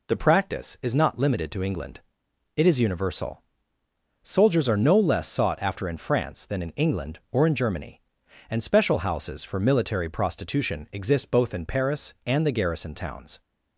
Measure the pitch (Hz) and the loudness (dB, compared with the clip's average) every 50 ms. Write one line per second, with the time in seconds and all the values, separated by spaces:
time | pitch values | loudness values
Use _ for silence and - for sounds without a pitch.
0 | _ - 113 - - 156 160 190 - _ - 64 - - - _ - 123 113 143 | _ -2 -2 2 4 4 4 4 2 _ -8 -6 -6 -6 -8 _ -4 -2 2 2
1 | 160 - - - 131 143 123 85 80 76 - 98 92 98 95 82 69 69 65 - | 2 2 2 0 0 0 0 0 -2 -4 -4 -4 -2 -2 -2 -4 -6 -10 -12 -18
2 | _ _ _ _ _ _ _ _ _ _ _ - 160 180 151 127 117 104 92 85 | _ _ _ _ _ _ _ _ _ _ _ 2 4 4 4 4 2 0 0 -2
3 | 95 92 - - - 60 - _ _ _ _ _ _ _ _ _ _ _ _ _ | -2 -4 -4 -4 -8 -8 -10 _ _ _ _ _ _ _ _ _ _ _ _ _
4 | _ _ _ _ _ - - 190 208 220 165 165 139 127 107 101 107 143 180 220 | _ _ _ _ _ -2 4 4 4 6 4 2 2 4 2 4 4 6 6 6
5 | 208 165 117 85 - - - - 117 95 82 - 98 98 92 - 101 87 85 - | 4 4 2 2 0 -2 0 2 0 0 0 0 -2 -4 -2 -2 -6 -6 -6 -8
6 | - - 147 123 73 71 - - - _ 101 92 87 82 - - 147 165 120 85 | -2 -2 -2 -2 -2 -4 -8 -12 -8 _ -6 -6 -6 -6 -4 -2 0 0 0 -2
7 | 69 76 87 - _ _ - 123 156 165 151 120 127 113 92 76 76 73 - _ | -6 -8 -12 -14 _ _ 0 2 2 2 2 0 0 0 0 -2 -6 -10 -18 _
8 | _ _ _ _ _ _ - - - - 113 117 - - - 208 214 - 151 98 | _ _ _ _ _ _ -20 -20 -10 -6 -4 -4 0 4 4 4 4 4 0 0
9 | 82 98 82 76 - - 76 73 - - - 95 98 127 143 127 107 - 110 92 | 0 -2 -4 -4 -4 -6 -8 -10 -10 -6 -4 0 2 2 2 2 0 0 -2 -2
10 | 85 80 - - 104 87 - - 85 - - 143 131 - 85 76 76 _ - 101 | -2 -4 -2 -2 -2 -2 -2 -6 -6 -4 -2 -2 -2 -2 -6 -6 -8 _ -10 -8
11 | 95 107 139 135 - _ - 123 127 - - 90 82 - - 131 131 135 151 143 | 0 0 2 0 2 _ 2 2 2 0 -4 -8 -6 -4 -4 -2 -2 -2 -2 -2
12 | - - - _ _ 120 127 151 160 151 120 110 95 87 82 - - 85 76 - | -4 -4 -6 _ _ -2 0 0 0 0 0 0 0 0 -2 -2 -6 -6 -8 -8
13 | 92 76 58 64 - - - - _ _ _ _ _ _ _ | -8 -8 -10 -10 -10 -10 -10 -10 _ _ _ _ _ _ _